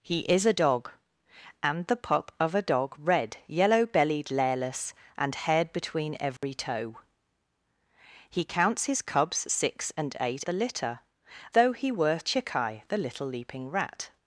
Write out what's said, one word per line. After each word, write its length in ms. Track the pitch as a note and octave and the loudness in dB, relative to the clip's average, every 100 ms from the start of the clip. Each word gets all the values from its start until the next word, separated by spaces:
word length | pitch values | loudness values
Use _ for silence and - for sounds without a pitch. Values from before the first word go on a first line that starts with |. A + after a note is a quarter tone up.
He 200 | - E3+ | -2 -4
is 240 | - F3+ | 2 4
a 80 | A3 | 4
dog 360 | F3+ D#3 B2 - - _ _ _ - - _ | 4 4 2 -2 -20 _ _ _ -20 -20 _
and 240 | D3 D#3+ | -2 -2
the 100 | F3 | -2
pup 360 | A#3+ - D3 - _ | -2 2 0 0 _
of 160 | D#3+ | 0
a 60 | G3 | 0
dog 340 | F#3+ C3 C#3 - | 2 0 0 -4
red, 400 | D3+ F3 A2+ - | 2 2 2 -10
yellow 400 | - D#3 G3+ A3+ | -6 2 4 4
bellied, 460 | A3+ E3 D3+ D3+ D3 | 4 4 4 2 0
lairless, 640 | C3+ C3 B2+ B2+ - - - - | 0 2 0 -4 -6 -10 -12 -20
and 200 | - C#3 | -4 -4
haired 360 | - - D#3+ E3+ | -2 2 2 2
between 460 | F3 - D#3+ D3+ D#3+ | -4 -4 -4 -4 -4
every 360 | C#3+ B2 C#3 | -6 -4 -8
toe! 400 | C#3 - A#2 A2+ A2+ _ _ _ _ _ _ _ _ _ _ - - - | -6 -6 -4 -6 -10 _ _ _ _ _ _ _ _ _ _ -20 -20 -8
He 160 | F#3 | -6
counts 420 | E3 F3 F3+ A3+ | -2 2 2 2
his 180 | - C4+ | -2 -4
cubs 480 | - C#3+ E3 - - | 0 2 2 0 -2
six 400 | - D3 - - | -2 -2 -2 -8
and 200 | - D3 - | -4 -4 -2
eight 240 | B2 C3 | -4 -4
the 80 | - | -4
litter, 480 | F3+ A#3+ - A#2 A#2+ _ _ _ - - | -2 -2 -2 -4 -6 _ _ _ -20 2
though 240 | A3+ B3 | 4 4
he 180 | A#3+ C4+ | 2 -4
were 280 | A3 D3+ E3 | 2 2 2
Chikai, 640 | - F3 - C#3 A#2 A2 _ | 0 -2 -2 -2 -2 -6 _
the 100 | G#3 | -4
little 280 | C#3 - C#3 | -4 -4 -6
leaping 460 | B2 A#2+ C3+ C3 | -6 -8 -10 -6
rat. 400 | F#3 D#3+ - - _ | -4 -4 -8 -16 _